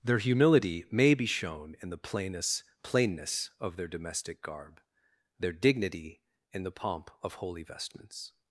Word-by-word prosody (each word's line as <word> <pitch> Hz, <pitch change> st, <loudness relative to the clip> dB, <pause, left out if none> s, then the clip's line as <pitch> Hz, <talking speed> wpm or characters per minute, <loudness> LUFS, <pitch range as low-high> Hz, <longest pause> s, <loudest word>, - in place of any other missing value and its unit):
Their 120 Hz, 0 st, +3 dB
humility 125 Hz, -, +5 dB
may 130 Hz, +6 st, +7 dB
be 125 Hz, -5 st, 0 dB
shown 80 Hz, -6 st, -3 dB
in 90 Hz, -, -11 dB
the 85 Hz, -, -8 dB
plainness 95 Hz, -4 st, -2 dB, 0.2 s
plainness 100 Hz, -12 st, 0 dB
of 90 Hz, -, -6 dB
their 90 Hz, -1 st, -6 dB
domestic 85 Hz, 0 st, -7 dB
garb; 75 Hz, 0 st, -12 dB, 0.6 s
their 90 Hz, -, -3 dB
dignity, 90 Hz, -6 st, +1 dB, 0.3 s
in 95 Hz, -, -7 dB
the 95 Hz, -, -6 dB
pomp -, -, -6 dB
of -, -, -7 dB
holy 85 Hz, -2 st, -8 dB
vestments. 80 Hz, -, -11 dB
90 Hz, 150 wpm, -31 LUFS, 80-120 Hz, 0.6 s, may